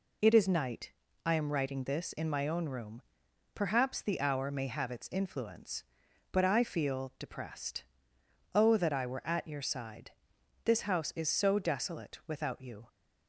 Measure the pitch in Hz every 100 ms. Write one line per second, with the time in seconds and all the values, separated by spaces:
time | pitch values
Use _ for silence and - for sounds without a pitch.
0 | _ _ 220 220 185 175 131 120 - _
1 | _ _ 165 165 147 143 135 135 131 147
2 | - - 160 147 143 170 160 127 107 113
3 | _ _ _ _ _ - 196 220 - -
4 | - 180 143 135 135 139 135 131 123 120
5 | - 190 196 139 107 90 - - - _
6 | _ _ _ 185 185 220 247 170 143 131
7 | 135 _ - - 104 - - - - _
8 | _ _ _ _ _ 208 220 220 170 139
9 | 127 131 - 170 - 147 - 135 113 101
10 | - _ _ _ _ _ - 220 208 180
11 | 156 - 156 - 202 202 175 135 - 139
12 | 110 - - 151 143 - 127 107 113 _
13 | _ _